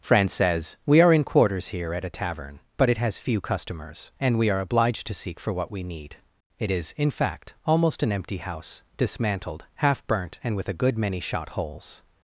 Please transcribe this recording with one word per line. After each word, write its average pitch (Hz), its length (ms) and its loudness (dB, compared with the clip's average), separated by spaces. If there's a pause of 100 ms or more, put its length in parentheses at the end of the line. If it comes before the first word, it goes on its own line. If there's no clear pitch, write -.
"Franz 101 320 4
says: 87 440 0 (100)
'We 151 140 8
are 170 120 8
in 156 100 4
quarters 101 440 4
here 85 260 -4
at 87 120 -4
a 90 40 -4
tavern, 73 500 -6 (160)
but 127 140 4
it 120 80 2
has 110 220 -2
few 117 200 0
customers, - 800 -6
and 123 200 2
we 113 100 4
are 98 100 2
obliged 117 460 0
to - 80 -6
seek - 260 -4
for 107 140 -4
what 87 160 -4
we 98 140 -6
need. 80 340 -10 (400)
It 101 140 -2
is, 87 260 -2
in 147 140 0
fact, - 420 -4 (120)
almost 165 360 2
an 120 100 2
empty 98 260 -4
house, 82 440 -8 (160)
dismantled, 104 680 -2 (100)
half 143 320 0
burnt, 92 360 -2
and 113 120 -2
with 98 120 -2
a 87 120 -6
good 123 180 2
many 101 220 -2
shot - 300 -4
holes. 78 520 -6 (240)